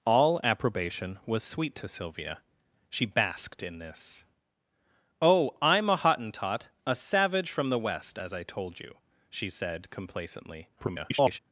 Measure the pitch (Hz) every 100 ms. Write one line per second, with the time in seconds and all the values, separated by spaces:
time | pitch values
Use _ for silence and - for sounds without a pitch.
0 | - 117 151 170 120 110 123 98 87 -
1 | 95 92 - 110 - - 160 - 98 -
2 | 85 78 76 - _ _ _ _ _ -
3 | 110 117 101 - - - 90 82 82 78
4 | - - _ _ _ _ _ _ _ _
5 | _ _ 165 185 139 - 147 190 214 180
6 | 160 143 113 - 98 110 - _ - 127
7 | - 196 196 190 175 - 135 123 110 82
8 | - - 92 92 85 - 92 - - -
9 | _ _ _ - 101 - 90 82 90 -
10 | 92 95 85 - - 80 - _ - 87
11 | 73 - 135 - _